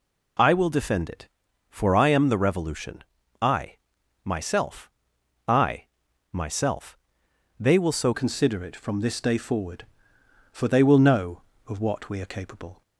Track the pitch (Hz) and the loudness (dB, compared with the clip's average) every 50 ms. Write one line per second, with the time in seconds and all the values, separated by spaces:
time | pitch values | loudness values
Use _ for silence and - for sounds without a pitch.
0 | _ _ _ _ _ _ _ - 117 135 175 180 180 170 143 143 - - 117 90 | _ _ _ _ _ _ _ 2 4 4 4 2 0 0 0 -2 -2 0 -2 -2
1 | 82 - - _ - _ _ _ _ _ _ _ _ _ _ - 107 98 92 104 | -2 -6 -10 _ -20 _ _ _ _ _ _ _ _ _ _ -2 0 2 4 4
2 | 131 151 147 139 143 139 113 95 98 98 87 92 82 80 76 - - 60 - - | 4 4 4 4 2 2 2 2 0 0 0 -2 -6 -8 -8 -10 -12 -14 -14 -16
3 | - _ _ _ _ _ _ _ 117 127 135 95 - - - _ _ _ _ _ | -20 _ _ _ _ _ _ _ -2 -2 -2 -2 -6 -10 -20 _ _ _ _ _
4 | _ _ _ _ _ 98 90 80 - - - - 101 - - - - _ _ _ | _ _ _ _ _ -6 -6 -6 -4 -2 -2 -2 -2 -4 -10 -20 -20 _ _ _
5 | _ _ _ _ _ _ _ _ _ - 117 135 127 71 60 - _ _ _ _ | _ _ _ _ _ _ _ _ _ 0 0 2 0 0 -4 -12 _ _ _ _
6 | _ _ _ _ _ _ - 90 80 73 - - 143 139 92 - - - - _ | _ _ _ _ _ _ -8 -6 -6 -6 -4 -4 -2 -2 -4 -4 -10 -20 -20 _
7 | _ _ _ _ _ _ _ _ _ _ _ _ 104 127 165 190 175 165 147 - | _ _ _ _ _ _ _ _ _ _ _ _ 2 2 2 4 2 0 -2 0
8 | - 127 113 - 131 120 - - 147 131 110 92 87 87 - - - - 101 101 | 0 0 0 0 -2 -4 0 0 0 0 0 -4 -8 -12 -14 -10 -8 -6 -4 -2
9 | 107 120 - - - 120 117 110 - - 123 110 95 87 85 - - _ _ _ | -2 -4 -4 -4 -2 -2 -2 -2 -2 -4 -4 -4 -4 -8 -12 -16 -18 _ _ _
10 | _ _ _ _ _ _ _ _ _ _ _ - 127 113 131 131 135 135 143 135 | _ _ _ _ _ _ _ _ _ _ _ -6 -2 2 4 4 6 8 8 8
11 | 135 143 131 107 90 87 87 - _ _ _ _ _ - 110 98 110 110 - - | 8 6 4 2 0 -6 -10 -14 _ _ _ _ _ -12 -8 -4 -4 -4 -4 -6
12 | - - 104 98 92 - - 101 92 - - - - 90 95 _ _ _ _ | -8 -10 -8 -8 -8 -10 -10 -12 -10 -12 -14 -16 -16 -18 -18 _ _ _ _